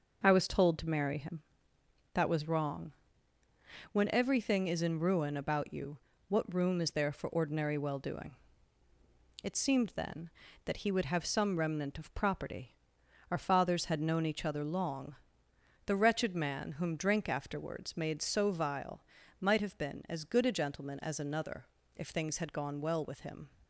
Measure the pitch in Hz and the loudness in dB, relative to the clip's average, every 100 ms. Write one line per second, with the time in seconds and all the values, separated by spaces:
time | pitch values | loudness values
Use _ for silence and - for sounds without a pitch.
0 | _ _ 196 185 - - 180 165 160 156 | _ _ 6 6 6 6 6 4 0 0
1 | 143 143 147 160 _ _ _ _ _ _ | 0 -2 -6 -12 _ _ _ _ _ _
2 | _ - 165 165 151 160 151 165 165 - | _ 0 2 2 2 0 0 -4 -10 -16
3 | _ _ _ _ _ _ - - - 208 | _ _ _ _ _ _ -20 -18 -2 2
4 | 208 240 247 262 - 196 185 170 165 160 | 4 2 4 2 2 0 2 0 0 2
5 | 170 185 147 147 143 147 - 147 139 147 | 2 2 0 -2 -2 -2 -2 -6 -8 -10
6 | _ _ _ 208 - 175 180 180 160 - | _ _ _ -2 0 0 2 2 0 0
7 | 147 147 - 170 156 151 151 147 143 139 | -2 -2 -2 0 0 0 0 0 -2 -4
8 | 139 - - 135 - _ _ _ _ _ | -4 -6 -10 -16 -20 _ _ _ _ _
9 | _ _ _ - 202 - - 262 226 - | _ _ _ -8 -6 -2 2 2 2 -2
10 | - - 165 - - - - - 208 185 | -6 -6 -12 -16 -20 -12 -8 -4 0 0
11 | 143 175 - 220 208 175 160 151 143 160 | 0 -2 0 0 0 0 0 0 -4 -8
12 | - - 202 185 135 92 127 _ _ _ | -10 -2 0 0 -6 -8 -12 _ _ _
13 | _ - - 180 - 185 175 175 - 156 | _ -20 -4 -4 4 4 6 2 0 0
14 | 160 165 160 147 160 147 147 180 175 135 | 2 2 0 0 -2 -2 -2 0 -2 -4
15 | 135 139 _ _ _ _ _ _ - 196 | -8 -16 _ _ _ _ _ _ -2 6
16 | 226 220 220 175 147 139 156 143 175 156 | 6 6 0 0 -2 -2 -6 -4 -2 0
17 | 190 214 - 135 - 147 151 - - - | 2 2 2 -4 -4 -8 -8 -8 -8 -4
18 | 156 151 - 214 208 170 147 139 - - | -2 -2 -2 2 0 0 -2 -2 -8 -12
19 | _ - - _ 190 214 202 - 143 - | _ -20 -20 _ 2 2 0 -4 -6 -6
20 | - 165 156 240 247 185 147 - 139 139 | -8 -8 0 2 2 0 -4 -4 -8 -6
21 | - 147 143 151 - - - _ _ - | -6 -4 -4 -4 -4 -10 -14 _ _ -12
22 | - 170 160 147 160 - 143 143 151 165 | -6 -4 -4 -4 -6 -4 -6 -4 -2 -2
23 | - 143 - - 147 - | -2 -8 -12 -12 -16 -20